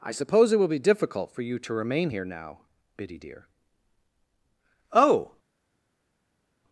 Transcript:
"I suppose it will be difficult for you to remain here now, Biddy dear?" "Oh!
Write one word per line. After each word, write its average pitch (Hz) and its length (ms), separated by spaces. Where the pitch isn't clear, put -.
"I - 80
suppose 208 400
it 220 60
will 196 100
be 156 120
difficult 147 520
for 123 120
you 120 160
to 117 160
remain 131 340
here 104 160
now, 82 380
Biddy 90 240
dear?" 73 300
"Oh! 220 400